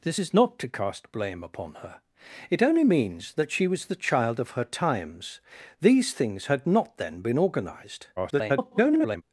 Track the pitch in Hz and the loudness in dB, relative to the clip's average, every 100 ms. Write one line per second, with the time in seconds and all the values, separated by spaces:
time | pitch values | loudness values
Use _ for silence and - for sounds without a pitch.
0 | 170 165 175 196 240 - 123 - 98 - | -4 -4 2 4 4 0 -10 -4 -6 -6
1 | - 113 101 87 85 - 85 76 - - | -14 -8 -6 -6 -12 -12 -12 -12 -18 -18
2 | _ _ - - - 170 262 330 285 165 | _ _ -20 -20 -4 2 4 4 4 4
3 | 104 85 - - 151 - 185 180 - 185 | 2 -4 -8 -6 -4 0 0 0 -4 -6
4 | - 135 117 117 123 - 123 - 170 113 | 0 2 2 -2 -4 -4 -6 -2 -2 -2
5 | 80 85 - - _ - - _ 185 262 | -6 -14 -16 -18 _ -20 -20 _ 4 4
6 | - - 117 98 - 139 165 214 - - | 2 -2 -4 -4 -2 -2 4 2 2 -8
7 | 85 82 110 127 185 - 90 - 98 - | -10 -6 -2 0 0 -2 -6 -14 -18 -20
8 | - - 92 143 110 139 - - 262 311 | -12 -8 -2 -2 0 0 0 2 4 4
9 | 294 104 _ | 0 -4 _